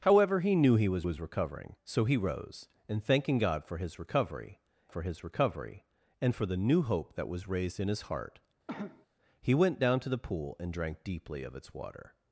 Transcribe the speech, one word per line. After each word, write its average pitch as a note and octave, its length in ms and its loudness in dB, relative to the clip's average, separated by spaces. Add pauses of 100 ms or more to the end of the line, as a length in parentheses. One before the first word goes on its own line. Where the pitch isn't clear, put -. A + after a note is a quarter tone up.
However, G3 380 6
he G3 160 2
knew C3+ 220 8
he G#2+ 120 4
was F2+ 180 0
was E2 180 -2
recovering, D#2 640 -6
so - 200 0
he C3+ 120 2
rose, - 520 -4 (200)
and G#2+ 160 -4
thanking C#3 360 2
God D#2+ 240 2
for E2+ 140 -8
his E2+ 200 -6
recovery D2+ 640 -4 (280)
for E2+ 140 -8
his F2 200 -6
recovery, D#2+ 640 -4 (360)
and B2 140 0
for G#2+ 120 -2
the F2+ 100 -2
new B2+ 260 2
hope G#2 320 -2
that - 140 -6
was F2+ 200 -8
raised F#2 300 -2
in G2 100 -2
his G#2 140 -2
heart, A#1 380 -8 (1000)
he B2+ 140 0
went E3 260 2
down B2+ 200 2
to C3 100 -8
the B2+ 80 -2
pool D#2+ 420 -6
and F2 140 -6
drank D#2+ 300 -4
deeply D#2 400 -8
of B1 120 -12
its - 180 -14
water. - 420 -14 (160)